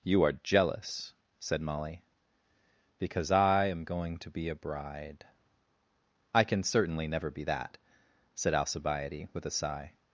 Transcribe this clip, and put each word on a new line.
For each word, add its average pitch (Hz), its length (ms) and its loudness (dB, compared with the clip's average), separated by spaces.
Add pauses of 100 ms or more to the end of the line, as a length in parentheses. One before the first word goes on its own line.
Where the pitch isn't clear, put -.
"You 92 200 6
are 76 80 6
jealous," - 800 0 (240)
said - 240 -4
Molly, 78 400 -6 (960)
"because 87 320 -4
I 98 380 6
am 85 160 -4
going 85 340 -4
to 85 140 -14
be 82 180 -4
a 78 60 -2
bride." 73 720 -8 (1040)
"I 113 100 8
can 101 200 2
certainly 82 440 0
never 78 220 -2
be 73 140 -8
that," 73 340 -4 (580)
said 80 200 0
Alcibiade 73 800 -2
with 85 100 -8
a 76 60 -6
sigh. 71 420 -6 (220)